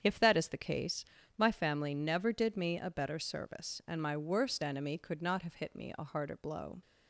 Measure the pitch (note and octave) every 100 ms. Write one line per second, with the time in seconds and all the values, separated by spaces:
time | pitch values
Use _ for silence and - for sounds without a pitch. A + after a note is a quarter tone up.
0 | G3+ - A3+ F3 - - - C#3+ E3 -
1 | - - - - A3 G#3+ D#3+ D3 D3 C#3+
2 | D3+ E3+ A3 A3 A3+ G#3 E3+ E3+ F3+ E3
3 | C#3 D#3 - - - - - - - E3
4 | D3+ D3 D3+ G3 C4 - D3 C#3 C#3+ D#3
5 | - D#3+ E3+ F#3 E3+ - - - - -
6 | C#3+ D3+ C#3+ - D3 D#3 - F#3 _ _